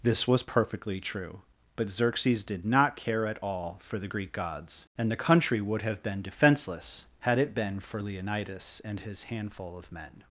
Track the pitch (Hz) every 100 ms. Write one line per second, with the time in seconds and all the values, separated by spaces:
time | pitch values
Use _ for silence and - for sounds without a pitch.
0 | 120 110 - 127 - 123 107 104 - 95
1 | - 101 87 98 _ _ _ - 107 95
2 | 120 - 127 113 - 95 101 131 143 -
3 | - 110 110 107 101 92 87 92 - 110
4 | 95 107 95 - 87 73 80 - - -
5 | 113 110 - 165 - 113 101 107 110 104
6 | 107 98 95 - 147 143 - 82 - -
7 | - _ 123 120 135 107 104 98 - 107
8 | 101 95 95 104 95 95 - - 110 101
9 | 110 98 - 113 104 - 90 90 87 85
10 | 76 - _